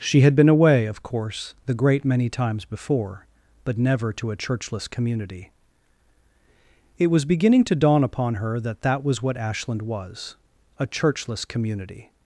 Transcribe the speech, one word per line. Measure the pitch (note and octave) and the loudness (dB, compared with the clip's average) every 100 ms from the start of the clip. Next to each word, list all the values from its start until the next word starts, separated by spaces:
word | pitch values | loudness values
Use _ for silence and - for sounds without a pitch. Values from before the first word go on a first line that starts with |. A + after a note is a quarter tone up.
She | - C#3+ | 4 6
had | C#3 | 6
been | C#3 D3+ | 6 6
away, | D#3 D#3+ C3 A2 | 6 6 4 2
of | G#2 | -6
course, | - A#2 A2 - - - - | -8 -6 -6 -10 -14 -10 -6
the | |
great | A#2 C#3 C#3 | 0 2 2
many | C#3 B2+ A#2+ | 2 0 0
times | - A#2 G#2+ | -2 -4 -4
before, | - G#2+ - C#3 G2 G2 _ _ _ _ | -8 -14 -2 -2 -2 -10 _ _ _ _
but | - A2+ | -6 0
never | B2+ C3 A2+ | 0 0 -2
to | G#2 A#2 | -4 -6
a | |
churchless | G#2 - B2 - G#2+ - | -6 -6 -6 -6 -8 -8
community. | - A#2 A2+ G2 F#2 F#2+ _ _ _ _ _ _ _ _ _ _ _ _ _ _ _ | -4 -4 -4 -6 -12 -16 _ _ _ _ _ _ _ _ _ _ _ _ _ _ _
It | E3+ | 2
was | E3 | 2
beginning | C#3+ F3 G#3+ B3+ | 2 2 4 4
to | A#3+ | 4
dawn | D#3 D3+ D3 | 4 4 4
upon | C3 - A#2+ | 2 0 -4
her | G#2+ A2 A#2 | -2 -4 -4
that | A2+ G#2+ | -6 -4
that | C3 C3+ | -2 -2
was | C#3 B2 | -2 -2
what | C3 B2 | -2 -4
Ashland | A2 G#2+ - A2 | -6 -6 -6 -6
was | A2 G#2+ F#2 A2 - - _ _ _ _ | -4 -8 -8 -14 -18 -20 _ _ _ _
a | C3+ | -8
churchless | - D#3+ C3+ - A2 - | 0 0 -2 -8 -10 -6
community. | A#2 A2 G#2 F#2 F#2 - _ | -4 -4 -4 -8 -16 -20 _